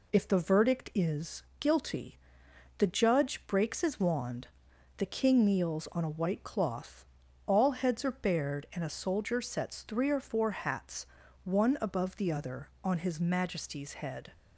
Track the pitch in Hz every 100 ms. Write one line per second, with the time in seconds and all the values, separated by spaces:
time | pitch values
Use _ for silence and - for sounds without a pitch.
0 | _ 202 - 185 165 190 226 254 - 208
1 | 165 147 165 - - - 285 320 - 131
2 | - - - - - - - - 196 -
3 | 226 262 262 - - 190 220 - 330 -
4 | 180 156 123 120 - - - - - -
5 | 196 - 262 262 208 196 170 156 - 170
6 | 165 156 165 214 - - 151 117 - -
7 | - - - _ - 202 277 254 254 240
8 | 277 247 208 170 143 143 - 175 165 -
9 | 190 196 208 240 - - 131 - - 220
10 | 277 285 - 220 220 190 - 131 - -
11 | - - - _ 185 190 233 294 202 -
12 | 185 - 190 151 131 127 143 _ 190 175
13 | 180 156 170 180 180 160 - 147 143 -
14 | 139 131 - - _